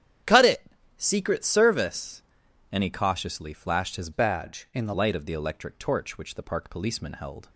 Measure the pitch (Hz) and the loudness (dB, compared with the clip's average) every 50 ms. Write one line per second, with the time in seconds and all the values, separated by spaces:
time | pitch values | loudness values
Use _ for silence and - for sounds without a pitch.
0 | _ _ _ _ _ - 202 247 254 220 135 - _ - - _ _ _ _ _ | _ _ _ _ _ 8 8 10 10 8 6 2 _ -20 -20 _ _ _ _ _
1 | - - 202 208 190 - - - - - - 208 226 233 202 135 98 85 - - | -2 0 0 0 0 0 -2 -2 -2 2 4 6 6 6 6 4 0 -2 -4 -8
2 | - - - - _ _ _ _ _ _ _ _ _ _ - 98 101 87 - - | -12 -12 -18 -20 _ _ _ _ _ _ _ _ _ _ -2 -2 -2 -2 -2 0
3 | 104 95 92 - - - - - 85 76 76 - - 90 85 90 92 - - - | 0 0 0 0 -4 -8 -8 -8 -10 -12 -12 -8 -4 0 0 0 0 -2 -8 -8
4 | 87 82 78 - 120 107 95 82 82 - - - - _ _ 127 113 104 87 90 | -8 -6 -2 0 0 0 0 -2 -6 -10 -14 -18 -18 _ _ -6 -4 -2 0 2
5 | 104 110 92 80 73 82 82 78 76 78 78 _ - - - _ - - 135 92 | 2 2 0 -2 -4 -4 -6 -4 -4 -4 -6 _ -12 -14 -12 _ -4 -2 -2 -2
6 | - - - - 80 - - - - - 87 82 - - - 87 92 117 - - | -4 -8 -14 -12 -14 -12 -12 -14 -8 -6 -6 -6 -6 -8 -8 -6 -4 -4 -4 -6
7 | - 73 - - - 71 71 - - - _ | -8 -10 -10 -10 -12 -12 -12 -14 -18 -20 _